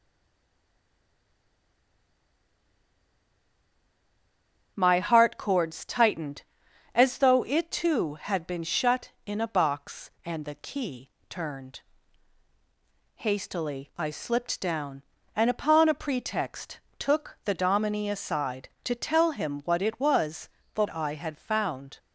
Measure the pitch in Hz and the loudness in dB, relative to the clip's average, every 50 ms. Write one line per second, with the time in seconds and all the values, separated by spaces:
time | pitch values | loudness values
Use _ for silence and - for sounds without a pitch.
0 | _ _ _ _ _ _ _ _ _ _ _ _ _ _ _ _ _ _ _ _ | _ _ _ _ _ _ _ _ _ _ _ _ _ _ _ _ _ _ _ _
1 | _ _ _ _ _ _ _ _ _ _ _ _ _ _ _ _ _ _ _ _ | _ _ _ _ _ _ _ _ _ _ _ _ _ _ _ _ _ _ _ _
2 | _ _ _ _ _ _ _ _ _ _ _ _ _ _ _ _ _ _ _ _ | _ _ _ _ _ _ _ _ _ _ _ _ _ _ _ _ _ _ _ _
3 | _ _ _ _ _ _ _ _ _ _ _ _ _ _ _ _ _ _ _ _ | _ _ _ _ _ _ _ _ _ _ _ _ _ _ _ _ _ _ _ _
4 | _ _ _ _ _ _ _ _ _ _ _ _ _ _ _ - 190 180 180 180 | _ _ _ _ _ _ _ _ _ _ _ _ _ _ _ 2 4 4 4 4
5 | 180 - 240 233 233 233 - - - 208 190 180 165 165 156 - - - - 233 | 4 6 6 6 6 6 2 -6 -2 0 2 2 2 0 -4 -14 -12 -10 2 2
6 | 233 220 - - 160 143 147 - - _ _ _ _ _ _ _ _ _ _ - | 2 2 2 -2 -6 -6 -8 -10 -16 _ _ _ _ _ _ _ _ _ _ 4
7 | 262 254 - - 277 262 254 254 - 202 269 320 330 _ - - - 339 311 254 | 4 4 4 2 4 6 6 4 2 2 0 -2 0 _ -6 -2 0 2 2 2
8 | 180 151 147 - - - 208 180 165 - 180 165 165 - - - - 247 247 254 | 0 -2 -4 -8 -4 -2 -2 -2 -2 -4 -6 -4 -4 -4 -2 0 2 2 2 2
9 | - - _ _ _ - 208 208 226 214 - 240 165 147 143 143 _ - - - | -4 -14 _ _ _ -6 -4 -4 -4 0 2 2 2 2 0 -4 _ -16 -16 -16
10 | - - _ _ _ 170 170 156 147 147 - _ - - - 285 262 175 131 120 | -18 -20 _ _ _ -6 -6 -6 -6 -8 -10 _ -14 -8 -6 -4 -4 -4 -6 -10
11 | 131 _ _ _ _ _ - 190 165 151 139 135 131 131 - - _ _ _ _ | -14 _ _ _ _ _ -8 -6 -6 -6 -6 -8 -12 -14 -16 -18 _ _ _ _
12 | _ _ _ _ _ _ _ _ _ _ _ _ _ _ _ _ _ _ _ _ | _ _ _ _ _ _ _ _ _ _ _ _ _ _ _ _ _ _ _ _
13 | _ _ _ _ - 226 202 202 - - - 175 160 151 143 135 143 _ _ - | _ _ _ _ -2 -2 -2 -2 -4 -6 -4 -4 -4 -2 -4 -6 -10 _ _ -6
14 | 165 151 151 - - - 233 240 240 - - - - 180 165 156 147 143 135 135 | -6 -6 -6 -8 -4 -2 -2 -2 0 -4 -8 -4 -2 -2 -2 -2 -4 -6 -8 -12
15 | _ _ _ _ _ _ _ 208 226 240 240 - - 285 311 320 320 311 294 - | _ _ _ _ _ _ _ 0 0 0 0 0 2 4 6 6 6 4 2 0
16 | - 294 269 254 247 - - 180 139 - - - - - - - _ _ _ _ | -2 -2 -2 -2 -4 -4 -4 -4 -4 -4 -6 -14 -14 -14 -16 -20 _ _ _ _
17 | - - 294 302 - - - _ _ 214 190 - 185 185 196 208 214 208 208 208 | 2 2 2 2 0 -10 -20 _ _ -4 -2 0 2 2 2 2 2 0 -2 -2
18 | 208 202 202 - - - 185 151 143 131 127 131 - - _ _ _ - 247 240 | -2 -4 -4 -4 -4 -4 -2 -2 -2 -2 -4 -8 -14 -18 _ _ _ -4 -4 -4
19 | - - 302 320 330 339 294 196 180 147 143 147 - - 170 170 190 220 214 _ | -2 0 2 4 4 2 0 -2 -2 -2 -2 -4 0 0 0 2 2 -2 0 _
20 | 262 294 285 214 160 151 165 - - - _ _ _ _ _ - 214 190 170 165 | 2 2 4 4 2 0 -4 -10 -16 -18 _ _ _ _ _ -2 -2 -2 -2 -4
21 | 156 147 151 147 165 165 156 _ _ - 220 214 214 175 139 131 139 135 - - | -4 -4 -4 -4 -6 -8 -8 _ _ -2 -2 0 0 -2 -4 -6 -10 -16 -18 -20
22 | _ _ | _ _